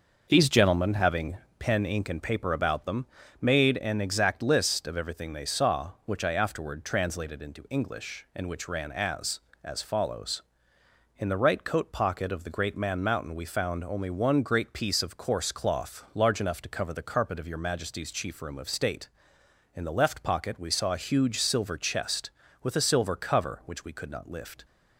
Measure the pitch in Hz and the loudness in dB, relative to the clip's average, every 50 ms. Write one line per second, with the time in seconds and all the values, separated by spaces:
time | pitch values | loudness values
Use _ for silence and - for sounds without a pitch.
0 | _ _ _ _ _ _ 143 170 160 135 - 117 101 92 90 87 90 101 107 107 | _ _ _ _ _ _ 8 8 8 8 8 8 8 8 6 4 4 2 2 4
1 | 95 90 82 85 78 78 87 - - _ _ _ - - 113 104 104 82 104 107 | 4 4 4 4 -2 -4 -6 -10 -14 _ _ _ 0 2 2 2 2 2 0 0
2 | 98 - 87 80 - - 113 104 - 92 82 78 87 82 78 76 - 90 92 120 | 0 -2 -4 -4 -2 -2 -2 -2 0 -2 0 2 2 0 0 0 -2 -4 -4 -4
3 | 127 _ _ - - - - _ - 120 135 143 135 131 131 - - 110 107 104 | -6 _ _ -20 -20 -20 -10 _ 2 4 4 6 4 4 2 0 -2 -2 -2 0
4 | 101 92 95 107 104 95 - - 117 123 143 120 90 - - - - 76 85 85 | -2 -2 2 2 2 2 2 0 2 4 4 4 4 2 -2 -2 -4 -4 -4 -4
5 | 82 82 80 - 85 80 78 76 71 - - - 143 120 87 69 73 87 - _ | -4 -4 -6 -8 -8 -8 -8 -8 -6 -6 0 2 2 2 2 0 -4 -8 -12 _
6 | _ - 104 - - 87 82 92 107 101 - - 78 76 71 78 - - - 104 | _ -6 -4 -2 0 0 2 2 0 0 -2 -8 -8 -8 -8 -8 -6 -2 0 0
7 | 90 87 82 90 80 76 76 71 76 73 71 - - - 131 139 120 - - - | 0 0 -2 -4 -6 -6 -8 -10 -12 -12 -14 -14 -12 -4 -2 -2 -2 -2 -6 -10
8 | - - - - - _ _ - 92 87 85 80 - - 87 82 76 76 69 90 | -10 -12 -14 -14 -16 _ _ -6 -6 -6 -6 -6 -6 -4 -4 -4 -4 -4 -2 -2
9 | 104 92 78 - - - - - _ _ - _ - - 71 - - - 110 107 | -2 -2 -2 -4 -4 -6 -6 -6 _ _ -20 _ -10 -8 -8 -8 -6 -2 0 0
10 | 95 69 60 55 52 - - - _ _ _ _ _ _ _ _ _ _ _ _ | 0 0 -2 -8 -6 -8 -8 -8 _ _ _ _ _ _ _ _ _ _ _ _
11 | _ _ _ - 107 98 95 95 117 151 185 - - - - 160 - _ - - | _ _ _ -4 -2 0 2 4 4 4 2 2 -4 -2 -2 -2 -2 _ 0 0
12 | 110 95 92 - 95 92 95 82 85 85 - - 101 104 - 95 104 98 95 92 | 0 0 2 -2 -4 -4 -4 -6 -6 -8 -2 0 0 0 0 -2 -2 0 0 0
13 | 92 107 117 98 - 78 82 82 82 82 - 107 92 87 87 85 87 78 101 101 | 0 0 0 0 -2 -6 -8 -8 -8 -4 -2 -2 0 0 -2 -4 -4 -4 -4 -4
14 | 95 92 87 90 117 131 143 147 120 - 117 113 113 - - - 120 101 92 - | -2 -4 -2 0 2 4 4 4 4 4 2 2 2 -2 -6 -4 -2 0 0 0
15 | 95 85 - - - - 113 90 - - - - - 107 82 64 58 - - - | -2 -2 -8 -6 0 0 0 2 0 -4 -4 0 0 0 0 0 -2 -6 -14 -18
16 | - - _ 107 110 117 107 - 104 90 85 - - - - - 98 82 82 80 | -20 -10 _ 4 4 4 4 2 0 -2 -2 -4 -8 -10 -4 -4 -4 -4 -4 -8
17 | - - - 123 113 - 92 80 78 85 82 80 82 87 87 85 82 - - 90 | -8 -2 0 0 0 0 -4 -8 -6 -6 -6 -4 -2 -2 -2 -4 -6 -8 -8 -8
18 | 78 - - - - 90 78 - 80 76 71 67 69 - - - - 110 78 - | -8 -6 -8 -8 -8 -8 -8 -8 -10 -10 -8 -10 -8 -6 -2 0 0 0 0 -4
19 | - - _ _ _ _ _ _ _ _ _ _ _ _ _ 90 87 80 80 104 | -12 -20 _ _ _ _ _ _ _ _ _ _ _ _ _ -6 -6 -2 2 2
20 | 147 147 - - - - 92 80 - 101 104 - 87 82 - - - 92 90 85 | 2 2 2 -4 0 0 0 0 0 -6 -8 -6 -4 -2 -2 0 0 0 0 -2
21 | - - 143 135 135 127 107 - - - - 120 104 98 85 78 - - - - | -2 0 2 4 4 2 2 0 0 2 2 0 0 0 -4 -4 -4 -2 -2 -2
22 | - - - - - - _ _ _ _ _ _ - 127 - 156 143 - 156 127 | -2 -2 -4 -4 -6 -10 _ _ _ _ _ _ -6 -2 0 0 2 4 4 4
23 | 107 95 87 - - - 143 120 85 71 - - - - 85 - - 82 76 - | 4 2 -2 -4 0 2 2 2 2 0 -8 -10 -10 -12 -12 -10 -10 -12 -10 -10
24 | - 76 71 - - - 85 80 - - - - - _ _ _ _ _ _ | -10 -8 -8 -10 -8 -8 -10 -10 -10 -10 -16 -20 -20 _ _ _ _ _ _